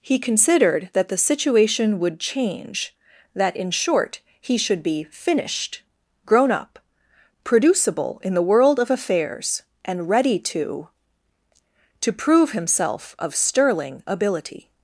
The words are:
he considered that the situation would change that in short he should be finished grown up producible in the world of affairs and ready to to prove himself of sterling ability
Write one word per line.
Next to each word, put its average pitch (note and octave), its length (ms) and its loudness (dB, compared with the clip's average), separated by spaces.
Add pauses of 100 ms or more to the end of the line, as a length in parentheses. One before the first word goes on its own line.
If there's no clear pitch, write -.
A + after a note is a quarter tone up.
he C4 180 0
considered A3 720 2
that F#3+ 160 0
the F#3+ 80 -4
situation A3 800 2
would E3+ 200 -2
change - 760 -6 (400)
that F#3+ 200 0
in F#3 140 -4
short - 500 -2 (220)
he B3 160 0
should G3 240 0
be D#3 220 -2
finished - 800 -4 (420)
grown B3 240 4
up - 300 -4 (640)
producible A3 800 2
in F#3+ 100 -4
the F3 80 2
world B3 380 4
of A#3+ 100 -2
affairs - 720 -2 (240)
and F3 240 -6
ready A3+ 300 2
to D3 500 -6 (1120)
to A3+ 120 -2
prove D#4+ 380 2
himself E3+ 680 -4
of D#3 160 -6
sterling E3+ 720 0
ability F#3 640 -4 (140)